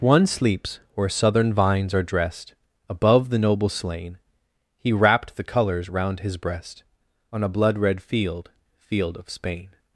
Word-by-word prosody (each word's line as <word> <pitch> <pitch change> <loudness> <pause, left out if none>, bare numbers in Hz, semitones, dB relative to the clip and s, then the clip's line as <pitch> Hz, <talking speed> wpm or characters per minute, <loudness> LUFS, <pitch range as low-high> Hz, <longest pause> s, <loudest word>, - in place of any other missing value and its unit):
One 145 +9 +7
sleeps 115 - -1 0.2
where 100 -1 -1
southern 115 +3 +3
vines 95 -1 +2
are 95 - +3
dressed 90 -2 -4 0.3
Above 120 +7 +4
the 120 - +1
noble 105 -1 +2
slain; 85 -2 -7 0.6
He 120 - -1
wrapped 110 +2 +4
the - - -7
colors 95 -7 -1
round 95 +1 -3
his 95 -3 -5
breast 85 0 -8 0.5
On 110 -2 -4
a 100 - 0
blood 110 +2 +2
red 100 -2 0
field 90 -5 -4 0.3
field 95 -5 -4
of - - -17
Spain. 90 +1 -8
100 Hz, 155 wpm, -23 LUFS, 90-110 Hz, 0.6 s, One